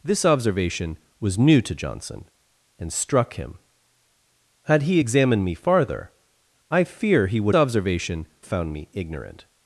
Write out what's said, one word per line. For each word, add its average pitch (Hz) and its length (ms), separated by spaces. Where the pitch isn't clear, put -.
This 196 220
observation 98 720
was 98 180
new 135 240
to 82 140
Johnson, - 540
and 82 120
struck - 440
him. 78 240
Had 151 200
he 175 160
examined 123 460
me 90 100
farther, 120 580
I 175 140
fear 165 420
he 107 140
would 104 160
observation 95 720
found 85 280
me 76 200
ignorant. 78 540